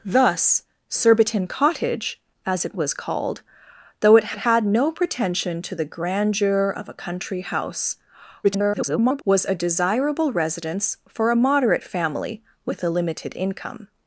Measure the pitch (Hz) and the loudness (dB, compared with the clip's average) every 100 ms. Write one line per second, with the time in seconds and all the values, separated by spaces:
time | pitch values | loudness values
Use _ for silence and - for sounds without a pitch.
0 | 196 247 233 175 - - _ _ _ - | 2 4 4 2 0 -2 _ _ _ 0
1 | 226 226 220 214 180 - 294 320 139 135 | 4 6 4 2 -4 0 0 2 -4 -2
2 | - - _ _ - 185 - 196 147 - | -6 -10 _ _ -4 -4 -4 -4 -4 -4
3 | - 160 - - _ - - - - _ | -4 -4 -4 -6 _ -20 -20 -20 -20 _
4 | 214 220 220 202 240 233 208 202 302 320 | 8 8 6 -4 2 2 2 2 0 0
5 | 349 - 196 175 180 170 - 160 151 - | -4 0 -2 -2 -4 -6 -6 -6 -6 -4
6 | 175 190 208 202 202 196 196 - 180 - | -4 0 0 2 2 2 0 -4 -12 -12
7 | - 180 - 180 180 160 - - - - | -8 -8 -6 -6 -4 -4 -4 -6 -6 -8
8 | _ - - - 202 202 208 208 - 208 | _ -20 -20 -2 0 2 0 0 0 2
9 | 233 277 - 196 - 180 175 175 180 233 | 2 0 2 2 2 -2 -2 0 0 0
10 | 285 294 311 208 160 - 160 185 - - | 0 0 0 0 -2 -4 -6 -4 -6 -8
11 | _ - 226 240 262 285 247 175 - 180 | _ -2 2 4 4 4 2 0 -2 -4
12 | 165 135 85 - _ _ - - 170 170 | -2 -2 -6 -8 _ _ -8 -4 -2 0
13 | 170 160 - - 190 190 - - 202 _ | -2 -4 -8 -4 -4 -4 -10 -12 -16 _